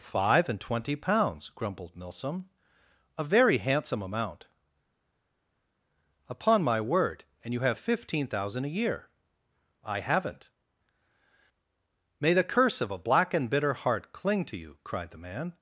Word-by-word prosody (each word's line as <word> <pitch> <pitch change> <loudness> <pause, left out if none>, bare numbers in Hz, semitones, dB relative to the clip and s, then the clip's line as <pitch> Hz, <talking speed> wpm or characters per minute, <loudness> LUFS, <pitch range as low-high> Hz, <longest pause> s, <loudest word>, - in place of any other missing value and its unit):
"Five - - +3
and 105 - -3
twenty 115 +7 -3
pounds!" 205 +8 0
grumbled 95 -6 -8
Milsom; 130 - -7 0.7
"a - - 0
very 225 +12 +6
handsome 135 -5 0
amount, 105 -1 -5 1.8
upon 225 -1 +3
my 115 -2 +2
word! - - 0 0.2
And 120 - -5
you 120 - -3
have 130 -3 +1
fifteen 165 - -2
thousand 105 +6 -4
a - - -3
year!" 215 +9 -2 0.7
"I - - -4
haven't." - - -1 1.7
"May 160 +3 +5
the 185 0 +5
curse 250 +5 +3
of 100 - -2
a 95 - -5
black 180 - +3
and 135 -9 +1
bitter 145 0 +2
heart 125 -4 -2
cling 195 -1 -1
to 105 - -9
you!" 75 -3 -16
cried - - -7
the - - -18
man. 120 - -8
135 Hz, 140 wpm, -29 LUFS, -, 1.8 s, very